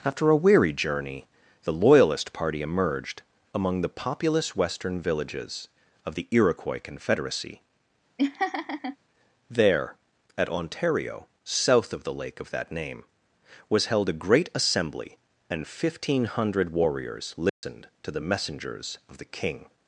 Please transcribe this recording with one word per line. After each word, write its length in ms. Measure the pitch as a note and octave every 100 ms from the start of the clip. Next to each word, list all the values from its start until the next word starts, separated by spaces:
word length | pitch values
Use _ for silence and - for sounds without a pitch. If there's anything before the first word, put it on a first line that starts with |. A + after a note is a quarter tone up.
After 280 | C#3+ - D#3
a 40 |
weary 380 | D#3 F#3 G3+ F2
journey 540 | C#2+ D#2 C#2+ C#2 C2+ _ _ _ _
the 100 | -
loyalist 600 | D#2+ A2 D3 F#2 C#2+ -
party 300 | - D#2+ D2+
emerged 580 | D2 F2 F2+ C#2 - - _ _ _
among 280 | G2+ F#2+ F#2
the 140 | E2+
populous 600 | - B2 D3 D#3+ D#3 -
western 440 | G2+ E2+ - F#2 F2+
villages 680 | E2+ D#2 C#2 C#2+ A1+ - - _ _ _ -
of 80 |
the 120 | E2+ -
Iroquois 480 | A#2 F#2+ - D2+ B1+
confederacy. 840 | - C#2+ - A#2 C2+ - - - _ _ _ _ _ - C#4 - F#4+ D4 - D#4 C4 C#4 _ _ _ _ _
There, 460 | A#2 G#2 E2 B1 - _ _ _ -
at 100 | F2+
Ontario, 800 | E2+ E2+ - E3+ C3+ A#1+ A1 - _
south 480 | - - - B2 -
of 120 | D2+
the 100 | C#2+
lake 260 | C#2 C2 -
of 120 | -
that 200 | B1+ -
name, 320 | E2 D2 A#1+ _ _ _ _ _ - _
was 180 | G#2+ -
held 220 | A2 F#2+
a 60 |
great 340 | D#2 E2+ C3 F3+
assembly, 640 | - - - E2 B1+ G#1+ - _ _ _
and 180 | E2+ D2
fifteen 560 | - E3 - - C3+
hundred 500 | A#2 - G#2+ G2 F2
warriors 640 | E2+ E2 C#2 A#1+ A1+ - -
listened 500 | E2+ _ - A1+ - _
to 80 | -
the 100 | D2+
messengers 760 | D#2+ G2 - C#2 C2 G#1 - - _
of 100 | C2+
the 120 | -
king. 380 | - F#2 C#2 - _